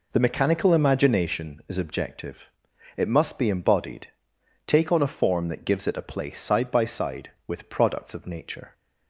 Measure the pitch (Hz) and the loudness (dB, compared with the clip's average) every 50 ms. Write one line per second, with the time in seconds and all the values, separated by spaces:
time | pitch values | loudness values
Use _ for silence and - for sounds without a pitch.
0 | _ _ - 117 123 123 - - 135 147 165 165 - 185 170 156 147 139 139 123 | _ _ 0 2 2 2 2 0 2 2 2 2 4 4 4 4 4 2 4 4
1 | 139 135 117 95 87 80 - - 80 78 71 73 - - 90 92 87 78 - - | 4 4 4 2 0 -2 -4 -6 -8 -10 -12 -16 -12 -6 -4 -4 -4 -2 -2 -4
2 | 80 69 - - - 73 69 - - _ _ _ _ _ _ _ - - _ - | -4 -4 -6 -12 -12 -12 -12 -14 -20 _ _ _ _ _ _ _ -20 -16 _ -2
3 | 95 98 117 139 160 - - - 127 110 98 90 85 117 104 90 82 - 58 - | -2 2 2 2 2 0 -2 -2 0 0 0 2 4 4 2 2 2 -6 -12 -12
4 | - - _ _ _ _ _ _ _ _ _ _ _ - - 156 160 - 180 160 | -16 -18 _ _ _ _ _ _ _ _ _ _ _ 2 2 2 4 2 2 2
5 | 147 139 - - 120 98 90 87 85 85 82 - - - 101 95 - - - - | 2 0 0 0 0 2 2 0 -2 -4 -6 -6 -2 -2 0 0 0 -4 -4 -4
6 | - - - - 76 71 - - - - 104 113 131 127 - 120 117 113 - - | -10 -8 -8 -8 -8 -4 -2 -2 0 2 2 0 0 0 0 0 2 2 0 0
7 | 90 71 65 69 71 - _ _ _ - 87 - - _ - - 120 107 - - | 0 -4 -6 -10 -12 -16 _ _ _ -8 -8 -8 -8 _ 0 2 2 2 2 -4
8 | - - - 87 - 90 87 82 - - - - - - _ _ _ _ _ _ | -8 -8 -10 -8 -8 -8 -10 -10 -10 -12 -14 -14 -14 -20 _ _ _ _ _ _
9 | _ | _